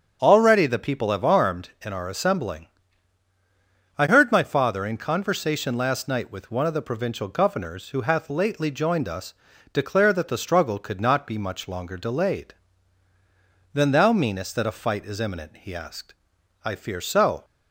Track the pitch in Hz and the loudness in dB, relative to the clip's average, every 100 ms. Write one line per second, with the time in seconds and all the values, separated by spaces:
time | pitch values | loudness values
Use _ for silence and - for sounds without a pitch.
0 | _ _ 139 208 226 214 147 117 - 139 | _ _ 6 8 8 6 4 0 -2 -2
1 | 104 101 127 190 104 87 - _ 104 95 | 0 0 2 4 2 -2 -10 _ -10 -8
2 | 90 95 180 190 107 80 80 _ _ _ | -8 -4 -2 -2 -4 -8 -14 _ _ _
3 | _ _ _ _ _ _ _ _ _ - | _ _ _ _ _ _ _ _ _ -2
4 | 147 247 277 208 - 143 123 95 101 110 | 4 6 6 2 2 2 2 0 -4 -6
5 | - 170 202 - 160 151 135 120 127 131 | -4 -2 -2 -4 -2 -4 -4 -2 -2 -2
6 | - 127 107 98 - 117 160 156 - 113 | -2 -4 -4 -12 -6 -2 -2 -4 -6 -6
7 | 120 113 101 - 196 117 85 87 - 135 | -4 -6 -6 0 0 0 -8 -12 -8 -6
8 | 117 160 - 143 214 - 156 131 156 170 | -2 -2 -2 -4 -4 -2 -6 -2 -2 -2
9 | 110 82 - _ _ - _ - - 190 | -2 -6 -10 _ _ -20 _ -4 0 4
10 | 208 185 165 117 - 180 135 101 - 95 | 4 2 -2 -4 2 2 2 -4 -6 -2
11 | 113 143 - 110 98 92 - 90 87 92 | 2 0 -2 -6 -6 -8 -8 -8 -8 -8
12 | 117 131 190 107 - _ _ _ _ _ | -6 -2 -2 -4 -10 _ _ _ _ _
13 | _ _ _ _ _ _ _ 139 143 139 | _ _ _ _ _ _ _ 0 4 6
14 | 208 226 120 95 - - 107 - 117 104 | 6 4 0 -2 -4 -4 -4 -2 -4 -2
15 | 98 101 110 87 78 - - 87 78 - | -6 -6 -4 -6 -12 -16 -12 -10 -12 -16
16 | - _ _ _ _ _ 113 98 - 90 | -18 _ _ _ _ _ -8 -8 -8 -8
17 | - 196 185 78 _ _ _ | 0 2 2 0 _ _ _